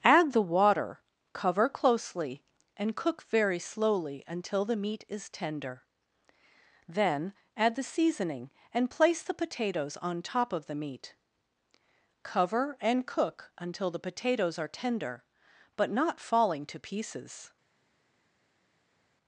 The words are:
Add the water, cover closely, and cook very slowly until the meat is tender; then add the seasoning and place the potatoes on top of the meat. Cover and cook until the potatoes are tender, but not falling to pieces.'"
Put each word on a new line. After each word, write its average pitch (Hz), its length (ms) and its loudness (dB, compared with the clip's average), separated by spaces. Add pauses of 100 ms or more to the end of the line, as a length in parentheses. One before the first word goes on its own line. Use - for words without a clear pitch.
Add 294 300 8
the 226 80 4
water, 175 580 4 (320)
cover 202 380 2
closely, 180 720 0 (340)
and 208 200 -2
cook - 260 -2
very 202 380 2
slowly 180 680 0
until 180 380 -2
the 226 100 0
meat 208 320 -4
is 202 220 -10
tender; 143 540 -6 (1040)
then 175 440 2 (220)
add 226 220 2
the 269 80 -4
seasoning 175 680 0 (240)
and 247 160 0
place 320 320 4
the - 120 -6
potatoes 196 640 -4
on 175 260 -6
top 240 300 -2
of 160 140 -4
the 151 80 -6
meat. 147 400 -8 (1080)
Cover 226 560 0
and 247 260 0
cook - 520 -2
until 175 340 -4
the 165 80 -8
potatoes 185 580 -2
are 156 120 -4
tender, 170 560 -4 (500)
but 196 160 0
not 277 300 0
falling 190 460 2
to - 120 -12
pieces.'" - 720 -10 (1800)